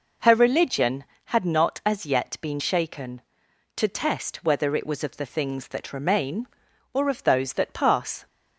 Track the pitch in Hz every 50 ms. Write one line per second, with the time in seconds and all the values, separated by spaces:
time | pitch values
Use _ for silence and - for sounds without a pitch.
0 | _ _ _ _ - 233 226 220 240 247 254 320 349 254 - - 127 120 131 139
1 | - _ _ _ _ - - 233 185 175 160 156 156 - - - _ 214 214 196
2 | - 147 135 123 - - - - - 151 147 147 - - 190 175 165 - - 147
3 | 131 123 123 123 _ _ _ _ _ _ _ _ _ _ _ - - 202 - -
4 | - 302 190 - - - - - - 165 147 139 151 143 143 139 - - 151 -
5 | - 139 - - 143 - - 156 143 135 135 135 - - - - - - - 135
6 | 139 170 202 196 135 135 156 208 247 _ _ _ _ _ _ _ _ _ _ 262
7 | 285 285 262 - _ 143 131 131 135 135 - - - - _ - 294 233 156 127
8 | - - - - - _ _ _ _ _ _